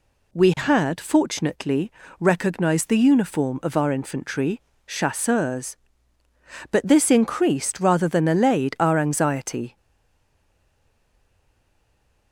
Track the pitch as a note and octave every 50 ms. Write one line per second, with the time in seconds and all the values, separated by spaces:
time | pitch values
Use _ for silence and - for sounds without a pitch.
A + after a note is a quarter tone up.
0 | _ _ _ _ _ _ _ E3 F#3 F#3 F3 - - - D4 A#3 D#3 C3+ E3+ -
1 | - - - G#3 - - - - D#3+ D3+ - _ - D3 C3+ C#3 F3+ A3+ _ -
2 | - - - _ E3 F#3+ F3+ F3 - F#3+ F3 - F3+ D#3+ D#3 D#3+ - - A3+ A3
3 | A#3 C#4 C#4+ B3 G3 - - D#3 C#3+ C3 B2+ C3 - E3+ - D#3+ D3 D3 C#3 C3+
4 | C3+ - - C3+ B2 - - D3 C3+ D3+ G#3 - _ _ _ _ _ - - -
5 | E3+ C#3+ - - - A#3 A#3+ A3+ E3 B2+ B2+ B2+ B2+ - - _ _ _ _ _
6 | _ _ _ _ _ _ _ _ _ - - - - - - G3+ - F#3 C#4+ D#4
7 | - - C4 A#3 A3+ - - - F4+ E4+ D3+ C3+ - - - - F3+ F#3+ F3+ E3+
8 | F3+ E3 F3+ F3 D#3+ D#3+ D#3+ F#3 A#3 C4+ B3 D#3 C3 C3+ - - E3 E3 D#3+ D#3
9 | D3+ D3+ D3 - D#3+ D3 C#3 C3+ - - - B2 A#2+ A#2+ _ _ _ _ _ _
10 | _ _ _ _ _ _ _ _ _ _ _ _ _ _ _ _ _ _ _ _
11 | _ _ _ _ _ _ _ _ _ _ _ _ _ _ _ _ _ _ _ _
12 | _ _ _ _ _ _